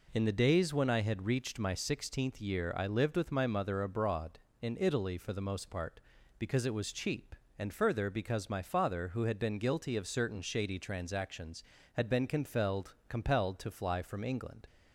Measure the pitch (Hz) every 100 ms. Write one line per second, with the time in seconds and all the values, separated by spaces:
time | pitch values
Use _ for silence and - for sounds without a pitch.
0 | - 113 110 101 123 170 175 143 131 117
1 | 104 101 95 127 - - 101 92 - 147
2 | - - 131 - 101 92 85 87 98 107
3 | 151 175 160 139 127 104 98 98 98 104
4 | 107 85 78 - _ _ 117 117 185 143
5 | 95 90 - 95 98 98 - 95 80 -
6 | - - - - 113 131 123 107 98 -
7 | 208 104 - - _ - 101 - 220 135
8 | 101 101 95 113 - 98 92 180 165 87
9 | 90 104 113 101 113 104 117 156 - 113
10 | 92 - 117 104 90 117 104 95 - 95
11 | 87 98 92 - 82 82 - - - -
12 | 110 123 131 151 135 120 101 98 92 -
13 | _ 113 120 135 95 95 110 - 92 90
14 | - 101 117 127 - - - - -